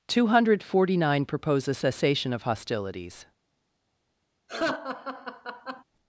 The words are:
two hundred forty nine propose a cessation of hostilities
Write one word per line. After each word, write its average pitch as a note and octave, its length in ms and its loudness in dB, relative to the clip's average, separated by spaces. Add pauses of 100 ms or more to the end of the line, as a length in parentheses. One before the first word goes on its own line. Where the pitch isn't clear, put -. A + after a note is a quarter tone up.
two A#3+ 200 4
hundred A3 340 4
forty F#3+ 360 2
nine C#3+ 280 2
propose C#3+ 420 0
a C#3 60 0
cessation C#3 640 0
of A#2 100 -6
hostilities G2 840 -6 (2750)